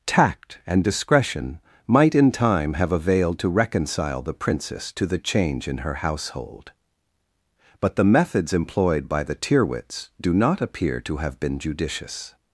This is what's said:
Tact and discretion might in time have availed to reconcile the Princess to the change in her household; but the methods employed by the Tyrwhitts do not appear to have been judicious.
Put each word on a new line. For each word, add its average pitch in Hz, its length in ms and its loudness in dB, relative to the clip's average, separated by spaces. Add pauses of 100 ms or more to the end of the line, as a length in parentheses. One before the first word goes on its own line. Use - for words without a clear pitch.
Tact - 600 0
and 90 180 2
discretion 98 760 0 (280)
might 147 280 6
in 139 160 8
time 82 420 2
have 80 180 0
availed 87 480 0
to 98 100 0
reconcile 80 720 -2
the 71 120 -6
Princess - 580 -6
to - 140 -4
the 87 120 -4
change 78 500 -2
in 67 100 -4
her 69 180 -6
household; - 760 -8 (1080)
but 98 160 -2
the 101 80 2
methods 104 500 4
employed 82 540 0
by 73 160 -2
the 71 120 -6
Tyrwhitts - 760 -2 (100)
do 85 140 0
not 127 280 2
appear 69 400 -4
to 76 160 -6
have 73 220 -6
been 69 200 -4
judicious. - 760 -8 (200)